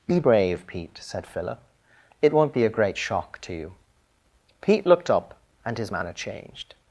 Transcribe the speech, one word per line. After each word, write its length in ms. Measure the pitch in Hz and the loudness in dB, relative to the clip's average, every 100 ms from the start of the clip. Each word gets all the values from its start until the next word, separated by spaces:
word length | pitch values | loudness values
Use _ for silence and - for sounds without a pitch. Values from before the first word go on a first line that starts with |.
| - | 0
"Be 120 | 175 | 2
brave, 480 | 135 110 92 87 - | 4 4 4 -2 -8
Pete," 320 | 92 82 - | -12 -12 -16
said 260 | - 98 - | -12 -12 -10
Philip. 320 | - 113 117 _ _ _ _ _ _ | -8 -8 -10 _ _ _ _ _ _
"It 120 | 151 | 2
won't 200 | 151 147 | 4 2
be 120 | 135 | 2
a 40 | 113 | 0
great 280 | 110 101 90 | 2 0 -2
shock 420 | - 98 - - | -4 -4 -6 -18
to 120 | - | -12
you." 200 | 85 80 92 _ _ _ _ _ _ _ _ | -10 -12 -16 _ _ _ _ _ _ _ _
Pete 240 | - 208 | 2 2
looked 240 | 180 175 175 | 4 4 4
up 240 | 104 - - _ _ | 0 0 -20 _ _
and 120 | 117 117 | -8 -6
his 140 | 101 | -6
manner 220 | 87 87 | -6 -8
changed. 640 | - - 101 - - - - _ | -10 -12 -12 -16 -20 -20 -20 _